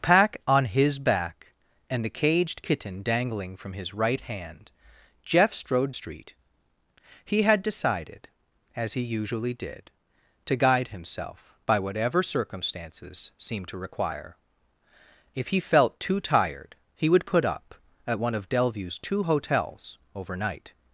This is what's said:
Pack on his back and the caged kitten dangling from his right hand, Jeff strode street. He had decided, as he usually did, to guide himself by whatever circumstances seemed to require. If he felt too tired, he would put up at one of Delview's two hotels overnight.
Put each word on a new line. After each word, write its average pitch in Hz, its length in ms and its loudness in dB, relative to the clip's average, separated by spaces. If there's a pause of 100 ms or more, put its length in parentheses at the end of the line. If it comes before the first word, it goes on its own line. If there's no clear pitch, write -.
Pack 190 460 6
on 135 180 6
his 139 320 2
back 98 560 -2 (340)
and 123 160 -4
the 113 60 -2
caged 165 540 0
kitten 98 400 -4
dangling 113 520 -2
from 95 180 -10
his 95 200 -8
right 113 280 0
hand, 85 500 -12 (520)
Jeff 185 300 4
strode 131 400 -2
street. - 440 -12 (920)
He 214 160 2
had 208 220 4
decided, 110 640 -2 (480)
as 117 180 -4
he 131 60 0
usually 117 540 -4
did, - 360 -10 (560)
to 131 100 2
guide 127 320 4
himself - 640 -10 (140)
by 107 140 4
whatever 110 420 0
circumstances 87 1160 -4
seemed 98 300 -4
to 98 100 -10
require. 87 580 -6 (1000)
If 131 140 -4
he 190 120 2
felt 143 400 4
too 196 200 0
tired, 85 560 0 (200)
he 156 140 0
would 180 160 4
put 165 180 2
up - 300 -4 (320)
at 113 140 -2
one 117 160 -2
of 101 140 -6
Delview's 113 500 0
two 202 240 -2
hotels 143 720 -2 (160)
overnight. 95 600 -6 (200)